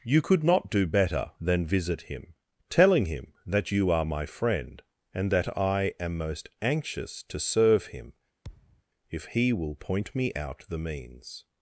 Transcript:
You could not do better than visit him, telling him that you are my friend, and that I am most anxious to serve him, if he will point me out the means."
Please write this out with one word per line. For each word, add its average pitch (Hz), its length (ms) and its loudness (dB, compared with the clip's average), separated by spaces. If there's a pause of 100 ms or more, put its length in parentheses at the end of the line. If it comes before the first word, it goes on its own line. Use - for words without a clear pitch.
You 139 180 4
could 160 260 4
not 175 260 2
do 101 160 2
better 85 460 0 (100)
than 87 240 2
visit 85 380 0
him, - 320 -12 (340)
telling 170 380 6
him 71 260 -8 (120)
that 98 260 -2
you 98 180 2
are 82 160 2
my 76 200 -4
friend, 73 560 -4 (320)
and 95 180 -2
that 92 260 0
I 98 420 0
am 85 180 -4
most 80 320 -6 (120)
anxious - 640 -4
to - 160 -10
serve 110 480 4
him, 58 260 -14 (960)
if - 160 -8
he 123 260 0
will 80 240 -4
point - 400 -4
me 127 180 -2
out 71 340 -8
the 82 100 -6
means." 67 680 -10 (180)